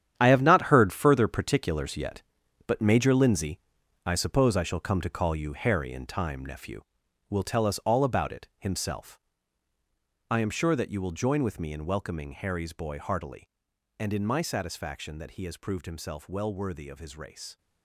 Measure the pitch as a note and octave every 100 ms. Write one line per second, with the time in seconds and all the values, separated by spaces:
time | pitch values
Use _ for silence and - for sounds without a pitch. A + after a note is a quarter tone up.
0 | _ _ B2 C3 C#3 F3+ - C#3 G2+ -
1 | D3 C3+ G#2 - - C#3 - D#2 C#2 -
2 | C2+ - _ _ _ _ - - G#2 A#2
3 | B2+ C3 C3 F#2 D2+ - _ _ _ _
4 | F2 F2 E2+ C#3 B2+ G2 E2+ F2 - F#2
5 | E2 - F2 D#2+ D2+ C#2+ B2 F#2 C2 B1+
6 | B1 - E2 C#2 C2 C2+ - G1+ _ _
7 | _ _ _ G2+ F#2 A#2+ G#2+ F#2+ G#2+ A#2+
8 | C#3 G#2 D2 - - _ G2 F2+ - B1
9 | - - _ _ _ _ _ _ _ _
10 | _ _ _ A#2 A2 - E3 D3 G#2 G2
11 | F#2 E2+ B2 D3 A#2+ - D#2+ D2+ D#2 G2
12 | - E2 C#2+ C#2 G2 F2 E2 - D#2 D2
13 | - F#2 D2+ - _ _ _ _ _ -
14 | G#2+ G#2 G#2 C#3 E3+ G#2+ E2+ - D#2+ C#2
15 | - D#2 D2 - F2+ D#2 - F#2 F2+ E2
16 | - D2+ - F#2+ G#2+ F#2+ G2 D#2+ C#2+ C#2
17 | D#2+ D2+ D2 - - - _ _